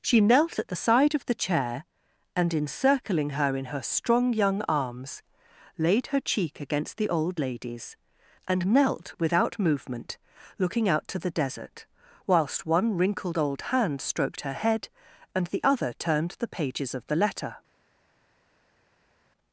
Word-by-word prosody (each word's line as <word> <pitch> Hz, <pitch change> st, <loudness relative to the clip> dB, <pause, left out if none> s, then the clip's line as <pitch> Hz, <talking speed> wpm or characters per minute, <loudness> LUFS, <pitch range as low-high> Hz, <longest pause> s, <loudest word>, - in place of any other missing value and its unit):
She 235 Hz, -, +5 dB
knelt 255 Hz, +11 st, +5 dB
at -, -, -3 dB
the 180 Hz, -, -2 dB
side 260 Hz, -, +5 dB
of 295 Hz, -, -1 dB
the 240 Hz, -, +1 dB
chair 135 Hz, -, -1 dB, 0.5 s
and, 170 Hz, -2 st, +1 dB
encircling 160 Hz, -, +2 dB
her 140 Hz, -1 st, 0 dB
in 135 Hz, 0 st, -5 dB
her 140 Hz, +1 st, -5 dB
strong 245 Hz, +1 st, +2 dB
young 200 Hz, -2 st, +1 dB
arms, 130 Hz, -, -3 dB, 0.5 s
laid 185 Hz, +10 st, +2 dB
her 275 Hz, 0 st, +1 dB
cheek 170 Hz, -, -2 dB
against 150 Hz, +6 st, -3 dB
the 215 Hz, -1 st, 0 dB
old 170 Hz, 0 st, -1 dB
lady's, 120 Hz, -4 st, -4 dB, 0.5 s
and 185 Hz, -1 st, 0 dB
knelt 230 Hz, -, +2 dB
without 170 Hz, +6 st, +1 dB
movement, 140 Hz, -9 st, -2 dB, 0.4 s
looking 195 Hz, +3 st, +1 dB
out 155 Hz, -1 st, +1 dB
to 185 Hz, -, -4 dB
the 180 Hz, +1 st, -3 dB
desert, 145 Hz, -5 st, -4 dB, 0.4 s
whilst 165 Hz, -6 st, +2 dB
one 180 Hz, +5 st, +2 dB
wrinkled 185 Hz, -2 st, -1 dB
old 145 Hz, -3 st, -1 dB
hand 180 Hz, -, +1 dB
stroked -, -, -1 dB
her 135 Hz, -1 st, -4 dB
head 225 Hz, +7 st, -1 dB, 0.4 s
and 185 Hz, -2 st, 0 dB
the 195 Hz, -, -4 dB
other 260 Hz, -, +2 dB
turned 160 Hz, +4 st, -1 dB
the 235 Hz, -, -6 dB
pages 135 Hz, -4 st, -2 dB
of 130 Hz, -, -7 dB
the 150 Hz, -, 0 dB
letter. 210 Hz, +5 st, -1 dB
170 Hz, 150 wpm, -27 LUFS, 145-215 Hz, 0.5 s, She